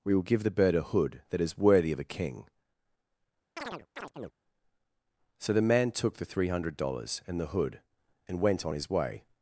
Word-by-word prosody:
"We 100 0 +2
will 95 - +3
give 110 +4 +1
the 110 - -1
bird 95 -3 +5
a 85 - +3
hood 70 - -1
that 90 - -2
is 85 -1 -2
worthy 100 -5 +6
of 75 - -3
a - - -8
king." - - -7 2.9
So - - -1
the 110 +1 +4
man 120 +2 +4
took - - -2
the - - -7
three 95 -2 -2
hundred 85 -4 -4
dollars 65 -2 -4
and 90 -1 -6
the 80 -3 -5
hood - - -2 0.5
and 90 -1 -6
went 100 -3 +2
on 80 -2 -3
his 75 -1 -6
way. - - -2
90 Hz, 185 wpm, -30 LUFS, 80-105 Hz, 2.9 s, worthy